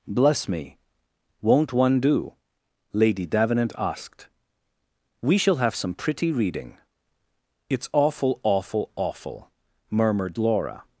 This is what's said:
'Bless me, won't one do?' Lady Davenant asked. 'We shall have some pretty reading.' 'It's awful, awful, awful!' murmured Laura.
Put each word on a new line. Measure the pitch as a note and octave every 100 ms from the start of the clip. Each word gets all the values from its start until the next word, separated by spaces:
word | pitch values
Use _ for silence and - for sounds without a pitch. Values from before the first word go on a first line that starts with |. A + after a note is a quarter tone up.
| -
'Bless | G#2 C#3 - -
me, | E2+ C#2+ - _ _ _ _ _ _
won't | G#2+ C3+ D#3
one | B2 B2+ C3
do?' | C3 C3 C#2 _ _ _ _ _ _
Lady | G#2 A2+ F#2
Davenant | E2+ G#2+ A2 A#2+ A#2 -
asked. | F#2+ - - - - _ _ _ _ _ _ _ _ _
'We | B2 G3
shall | - D3+
have | A#2
some | - -
pretty | - - D3 E3
reading.' | C#3 G2 D2 A#1+ - _ _ _ _ _ _ _ _ _
'It's | C3 -
awful, | D3 D3 - C3 B2+
awful, | G#2+ G2 - G#2+ -
awful!' | - F2+ - - G#1+ - _ _ _ _
murmured | A2 A2 G#2 F#2 F#2
Laura. | A2 G#2+ C#2+ G#1+ - _